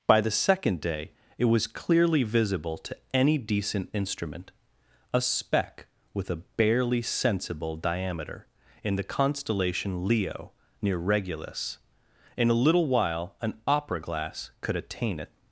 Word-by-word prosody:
By 110 - +8
the 110 +1 -1
second 110 - +3
day 75 -2 -3 0.3
it 120 - +2
was 115 -2 +4
clearly 165 +3 +3
visible 100 -8 0
to - - -9 0.2
any 135 +4 +5
decent 105 -5 -1
instrument, 95 -4 -4 0.6
a 125 - +4
speck 125 -1 0 0.3
with 95 -2 -4
a 85 -1 -5
barely 120 +3 +2
sensible 85 -10 -1
diameter, 85 -1 -4 0.4
in 100 -2 0
the 100 - -1
constellation 100 - -1
Leo 110 -3 0 0.3
near 100 -3 +1
Regulus. 90 -3 -2 0.6
In 120 -1 +4
a 115 0 +4
little 165 +4 +5
while 90 -8 0
an 110 -1 -3
opera 145 - +1
glass 80 0 -5
could - - -2
attain - - -3
it. - - -9
105 Hz, 135 wpm, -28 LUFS, 90-125 Hz, 0.6 s, By